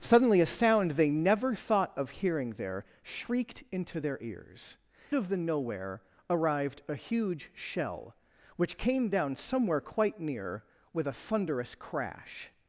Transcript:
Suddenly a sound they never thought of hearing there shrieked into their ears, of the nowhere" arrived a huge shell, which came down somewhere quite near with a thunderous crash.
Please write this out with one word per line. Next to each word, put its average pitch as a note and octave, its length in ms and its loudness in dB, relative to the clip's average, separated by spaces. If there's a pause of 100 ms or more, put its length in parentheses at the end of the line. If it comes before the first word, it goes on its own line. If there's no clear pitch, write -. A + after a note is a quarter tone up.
Suddenly A#3 400 8
a E3 40 8
sound A3 460 4
they D3 180 4
never G3+ 460 2
thought G3 400 0
of C3+ 140 -2
hearing D3+ 440 -2
there G2 320 -4 (180)
shrieked - 680 -6
into F3 300 -4
their C#3 200 -2
ears, G#2+ 560 -12 (380)
of G#3 140 0
the F#3+ 80 0
nowhere" A#2 680 -2 (260)
arrived D3+ 600 0
a D3 80 -4
huge G3+ 580 -4
shell, - 600 -6 (400)
which F3 200 -2
came B3+ 320 0
down D3+ 280 0
somewhere G#3 440 0
quite G#3 380 -2
near A2+ 460 -4 (280)
with D#3 140 -2
a C3+ 60 -2
thunderous D#3 600 -2
crash. - 760 -8 (180)